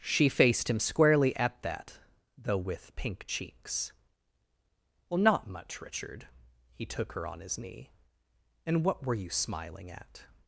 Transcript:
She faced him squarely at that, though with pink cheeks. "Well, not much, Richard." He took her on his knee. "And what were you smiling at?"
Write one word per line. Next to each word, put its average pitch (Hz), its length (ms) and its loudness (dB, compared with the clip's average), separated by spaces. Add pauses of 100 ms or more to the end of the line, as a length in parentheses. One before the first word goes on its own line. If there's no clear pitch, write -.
She - 260 4
faced - 380 6
him 113 120 2
squarely 151 560 6
at - 260 -2
that, - 380 -8 (360)
though 110 220 -2
with 92 380 -6
pink - 320 -6
cheeks. - 640 -8 (1160)
"Well, 175 80 0
not 202 320 4
much, - 320 -10
Richard." - 480 -12 (440)
He 117 120 -8
took - 280 -6
her 85 140 -6
on 85 140 -8
his 90 160 -10
knee. 117 340 -12 (760)
"And 165 200 2
what 175 200 0
were 123 100 0
you 95 140 -6
smiling 85 600 -6
at?" - 360 -16 (200)